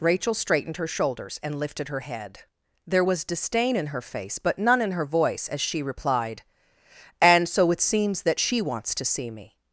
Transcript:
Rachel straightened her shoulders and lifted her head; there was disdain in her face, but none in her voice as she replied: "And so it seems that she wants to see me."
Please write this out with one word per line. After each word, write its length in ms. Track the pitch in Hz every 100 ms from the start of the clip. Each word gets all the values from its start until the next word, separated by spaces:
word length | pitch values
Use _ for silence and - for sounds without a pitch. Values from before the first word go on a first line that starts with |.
Rachel 320 | 165 185 -
straightened 440 | 220 - 156 123 160
her 100 | 160
shoulders 520 | - 151 123 98 -
and 160 | 151 147
lifted 280 | 147 - 143
her 100 | 139
head; 400 | 131 117 104 - - _ _ _ -
there 180 | 185
was 220 | 180 180
disdain 500 | - 170 - 226 247
in 120 | 233 151
her 140 | 143
face, 380 | - 117 98 -
but 180 | 180 -
none 240 | 220 247
in 120 | 214
her 120 | 180
voice 440 | 143 165 143 95 -
as 100 | 143
she 240 | - 156
replied: 600 | 139 - 147 127 113 110 _ _ _ _ _ - - _
"And 280 | 175 175 170
so 200 | - 175
it 80 | 170
seems 420 | - 214 208 196
that 160 | 170 -
she 220 | - 240
wants 340 | 165 117 -
to 80 | -
see 260 | - - 120
me." 280 | 110 92 _ _